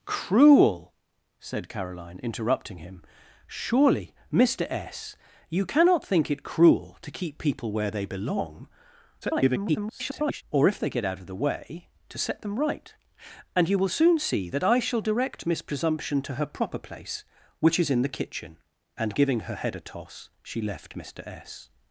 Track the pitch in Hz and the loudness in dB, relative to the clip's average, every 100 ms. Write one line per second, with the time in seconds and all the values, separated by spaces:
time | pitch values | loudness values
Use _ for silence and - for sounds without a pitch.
0 | - - - 208 294 277 127 87 - _ | -6 -8 2 8 10 10 8 4 -10 _
1 | _ _ _ _ - 117 95 110 92 87 | _ _ _ _ -8 -6 -6 -6 -6 -8
2 | 87 90 120 113 113 127 - 85 85 92 | -12 -8 -6 -4 0 0 -2 -12 -12 -14
3 | - - - _ - - - 247 285 123 | -20 -20 -20 _ -16 -12 -2 4 4 4
4 | 92 _ _ 156 - - - 113 85 - | -2 _ _ 2 2 0 -6 -6 -8 -12
5 | - - _ _ _ 175 196 294 349 349 | -16 -18 _ _ _ -4 0 4 4 4
6 | - 180 147 143 - - 170 113 90 - | 2 0 2 -4 -4 6 6 6 -2 -14
7 | - - 175 - 156 - 113 107 104 104 | -14 -8 -8 -2 -4 -2 -4 -2 -2 -2
8 | 98 95 110 208 78 78 127 _ _ _ | -6 -6 -4 -4 -6 -10 -20 _ _ _
9 | _ _ - 311 131 123 101 180 208 - | _ _ -4 0 2 0 -2 -2 -2 -8
10 | - - 196 - _ 143 156 202 151 131 | -10 -4 -4 -4 _ 2 2 2 -4 -2
11 | 98 92 92 92 139 80 - 170 _ _ | -4 -6 -8 -4 -2 -4 -8 -16 _ _
12 | _ - - - 208 208 294 - - _ | _ -8 -8 -6 -6 -4 -2 -4 -12 _
13 | _ _ - - - 185 170 196 185 - | _ _ -20 -20 -4 0 2 2 0 4
14 | 330 330 - 113 87 131 185 247 - 233 | 4 4 0 -4 -2 -2 2 0 0 -2
15 | 214 214 262 - 165 165 - 143 165 156 | -2 -2 -4 -4 -2 -2 -4 -2 -2 -2
16 | - 143 135 127 143 - 226 120 - 80 | -2 -2 -2 -4 -6 -2 -4 -4 -10 -14
17 | 82 - - _ _ _ 160 175 147 123 | -10 -12 -14 _ _ _ 2 4 2 2
18 | 135 - - - 80 - _ _ _ - | 0 -2 -8 -8 -12 -18 _ _ _ -6
19 | 113 123 139 120 92 104 - 92 - 85 | -4 2 2 2 -4 -4 -4 -6 -10 -12
20 | 82 - - _ - 117 104 82 - 87 | -14 -18 -20 _ -10 -8 -6 -8 -10 -12
21 | 80 - - 76 - - - _ _ | -12 -14 -14 -14 -14 -18 -18 _ _